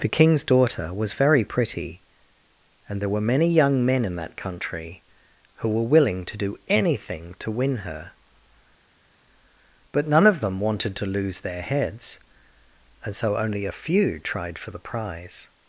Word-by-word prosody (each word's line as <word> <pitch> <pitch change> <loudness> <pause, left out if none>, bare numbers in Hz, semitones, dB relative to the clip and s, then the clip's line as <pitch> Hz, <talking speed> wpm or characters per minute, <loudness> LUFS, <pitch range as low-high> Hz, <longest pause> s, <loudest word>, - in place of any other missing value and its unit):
The - - +1
king's 160 -2 +5
daughter 125 - +3
was 105 +2 -3
very 140 -2 +5
pretty, 100 -6 -3 0.9
and 100 -1 -5
there 100 - -2
were 105 +1 -1
many 130 +9 +3
young 140 -6 +4
men 130 -1 +3
in 95 -5 -3
that 80 -2 -8
country 85 -2 -7 0.5
who 115 - -2
were 110 +1 +1
willing 115 - +4
to 105 - -8
do 100 -1 -4
anything 85 +3 0
to 110 - -5
win 130 +4 0
her. 105 - -10 1.8
But 145 +2 0
none 155 +7 +7
of 200 -5 +4
them 95 -8 -3
wanted 105 -1 -1
to 100 - -4
lose 100 -1 -3
their 90 0 -6
heads, 125 +1 -3 0.8
and 100 - -5
so 110 -3 0
only 105 -2 -2
a 100 - -4
few 190 +5 0
tried - - -5
for - - -10
the - - -12
prize. 90 -7 -8
110 Hz, 160 wpm, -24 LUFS, 95-135 Hz, 1.8 s, none